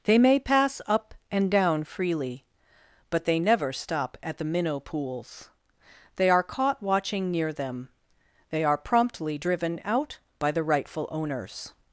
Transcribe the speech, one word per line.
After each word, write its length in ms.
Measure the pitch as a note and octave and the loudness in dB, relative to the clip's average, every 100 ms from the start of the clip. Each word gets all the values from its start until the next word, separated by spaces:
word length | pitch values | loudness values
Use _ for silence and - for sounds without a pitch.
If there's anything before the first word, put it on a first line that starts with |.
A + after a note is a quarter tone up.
They 120 | - A3+ | 4 6
may 220 | B3 C4+ | 6 4
pass 420 | C4+ C4+ C4+ - - | 4 2 2 -2 -2
up 260 | G#3+ _ - _ | -2 _ -20 _
and 220 | G3+ F#3+ | 0 2
down 320 | G3+ F#3 D#3 | 4 4 0
freely, 640 | D#3 - F3+ E3 B2+ B2 _ _ _ _ _ _ _ | -4 -4 -2 -2 -4 -8 _ _ _ _ _ _ _
but 160 | E3 | -2
they 140 | - E3 | 0 0
never 320 | F3+ A3+ C#3 | 2 2 0
stop 440 | C3+ - D#3+ C3 - | -6 -6 -4 -4 -6
at 160 | E3 D3+ | -10 -6
the 80 | |
minnow 340 | D#3 F3 E3+ C#3+ | -4 -2 -2 -4
pools; 720 | - D#3 C3+ B2+ - - - _ _ _ _ - _ | -6 -6 -6 -8 -12 -20 -20 _ _ _ _ -20 _
they 140 | - F#3 | 0 4
are 140 | F3+ | 4
caught 380 | F3+ - C4+ C4 | 2 -2 -2 0
watching 500 | G3 F#3+ - G3 F#3 | 0 -2 0 -4 -2
near 200 | E3+ D#3+ | 0 -2
them, 380 | D3+ C3 B2 B2+ _ _ _ _ _ _ | -4 -6 -6 -12 _ _ _ _ _ _
they 120 | D#3+ | -2
are 120 | D3+ D3 | 0 0
promptly 600 | - A#3 A#3+ - D3+ D3 | 2 2 2 -2 -6 -2
driven 440 | F3 F3 E3 E3+ | -2 0 -2 -4
out 340 | - A#3 D4 - _ _ | -2 -2 -2 -12 _ _
by 100 | D3 | 0
the 120 | D#3 | 0
rightful 440 | D#3 D3 - D#3+ - | 2 0 0 -8 -6
owners. 600 | D#3 D3+ C3 F#2 - - _ _ | -4 -4 -6 -8 -14 -16 _ _